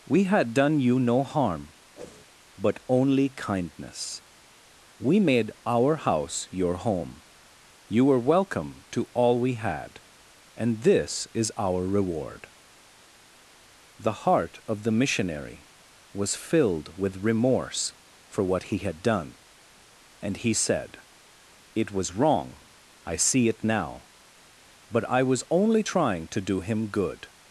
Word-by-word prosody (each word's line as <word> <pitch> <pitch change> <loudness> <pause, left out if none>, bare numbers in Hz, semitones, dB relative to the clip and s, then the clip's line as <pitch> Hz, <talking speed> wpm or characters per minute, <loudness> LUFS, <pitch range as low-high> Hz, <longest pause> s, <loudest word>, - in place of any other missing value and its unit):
We 190 - +4
had 190 - +2
done 145 +3 +4
you 125 -1 +4
no 125 +1 +3
harm, 120 - -2 0.8
but - - 0
only 135 +2 +4
kindness; 95 - -6 0.7
we 200 +6 +3
made 125 - +3
our 120 +6 +3
house 145 - -2
your 90 -1 -1
home, 65 -7 -4 0.7
you 115 +6 +4
were 135 -2 +6
welcome 120 - 0
to - - -3
all 120 0 +4
we 125 +1 +1
had, 115 -2 -6 0.6
and 115 0 -2
this - - +3
is 115 -1 0
our 90 -2 -1
reward." 95 -4 -3 1.5
The - - -3
heart - - +2
of 110 -2 -4
the 115 0 -1
missionary 90 - -1 0.5
was 100 +1 -1
filled 95 - 0
with 95 0 -4
remorse 115 +3 +1 0.3
for 105 - -2
what 90 -1 -1
he 105 -4 -4
had 95 -4 -7
done, 105 - -1 0.8
and 100 -2 -6
he 115 -2 0
said: - - 0 0.8
"It 110 -1 -1
was 95 -2 -3
wrong, 105 - +2 0.5
I - - -5
see 125 -3 +5
it 110 - -2
now; 110 -2 -2 0.8
but 115 +2 0
I 125 +2 +3
was 130 -2 +1
only 215 +5 +4
trying 125 - 0
to 110 - -4
do 95 -1 -2
him 110 0 -3
good. 100 - -4
115 Hz, 130 wpm, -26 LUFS, 95-130 Hz, 1.5 s, were